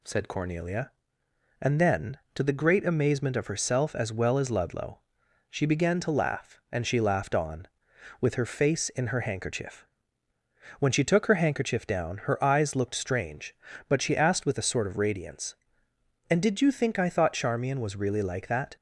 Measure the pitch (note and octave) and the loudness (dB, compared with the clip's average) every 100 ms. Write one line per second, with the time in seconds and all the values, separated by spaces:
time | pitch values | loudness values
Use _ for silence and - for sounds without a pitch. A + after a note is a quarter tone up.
0 | - G#2+ - G2 F2+ E2+ E2+ G2+ C3+ _ | -2 -4 -4 -6 -6 -6 -6 -6 -8 _
1 | _ _ _ _ _ _ C3 D3 F3 F#2 | _ _ _ _ _ _ -2 2 2 2
2 | G2 C3+ _ - C#3 C#3+ D#3 G3+ F3 D#3+ | -4 -12 _ -2 -2 2 4 4 2 2
3 | C#3+ C#3+ C#3 B2 G#2+ G2+ - B2 D3+ - | 2 2 0 -2 -4 -6 0 0 0 -2
4 | A2 A2+ A#2 C3+ C3 G#2+ E2+ - - - | -4 0 2 2 2 0 0 -4 -10 -12
5 | _ _ _ _ _ - D3 D#3 E3+ F3+ | _ _ _ _ _ -4 0 2 2 0
6 | - C#3 - G#2+ - - _ A#2+ A2+ A#2+ | 0 2 0 -2 -10 -20 _ -4 0 2
7 | G#2+ G2 G2+ G2+ D#2+ D#2+ F2 _ _ _ | 4 2 0 -2 -2 -8 -14 _ _ _
8 | - - B2 - A2+ - D3 E3 - - | -20 -2 -2 0 -4 0 0 2 -4 -4
9 | A#2+ B2+ A2 F#2+ - - - - _ _ | -2 -2 -4 -6 -6 -8 -12 -16 _ _
10 | _ _ _ _ _ _ - - C3+ C3 | _ _ _ _ _ _ -20 -2 0 2
11 | C#3 G3+ - F#3+ D#3+ C#3+ C3 A2+ - F#2+ | 4 4 6 4 4 0 -2 -2 -2 -4
12 | E2 F#2+ - - C#3 C#3+ D3+ C3 B2 - | -4 -6 -4 0 2 4 2 0 -2 -4
13 | - B2+ E2 D2 - _ - - - C3+ | -2 -2 -2 -10 -16 _ -20 -20 -2 0
14 | - C#3+ D#3 F#3+ D3 C3 - B2+ G2 F2+ | 2 2 4 2 0 -2 -2 -2 -2 0
15 | G#2 G2+ E2 C#2+ - - _ _ _ _ | 0 0 -8 -12 -12 -14 _ _ _ _
16 | _ _ _ F3 G#3 G3 C#4 - A#3 G3+ | _ _ _ 2 2 4 2 2 -2 0
17 | F3+ - D#3+ - B2+ A#2 B2+ C3+ G#2+ G2 | 0 2 2 2 -2 -2 -2 -4 -4 -2
18 | G2+ G#2 G2 F#2 - A#2+ C#3+ - | -2 0 -2 -6 -4 -4 -4 -12